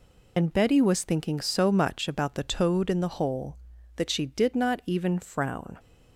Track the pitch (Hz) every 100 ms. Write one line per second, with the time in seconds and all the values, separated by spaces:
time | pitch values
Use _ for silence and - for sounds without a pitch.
0 | _ _ _ 180 170 190 233 285 220 180
1 | - 165 160 151 - - 190 196 151 -
2 | - 151 147 - 147 - 175 180 185 180
3 | 175 - 147 131 139 - - - - -
4 | 165 - 143 - 240 247 247 247 - 180
5 | 180 180 - - 135 - - - - -
6 | -